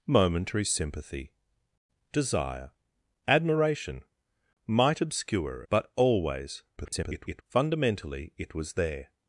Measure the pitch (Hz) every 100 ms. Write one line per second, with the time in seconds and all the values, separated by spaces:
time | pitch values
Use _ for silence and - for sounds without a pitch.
0 | - 127 92 85 92 107 104 - 78 73
1 | - 69 67 _ _ _ _ _ _ _
2 | _ 143 135 98 65 65 65 _ _ _
3 | _ _ - 151 165 156 156 147 - 65
4 | - _ _ _ _ _ - 110 131 160
5 | 160 - - 101 71 64 - 104 - -
6 | 127 107 80 67 69 - _ - - -
7 | 80 - - - _ 120 156 160 131 101
8 | 78 69 73 - - 80 78 - 82 71
9 | - _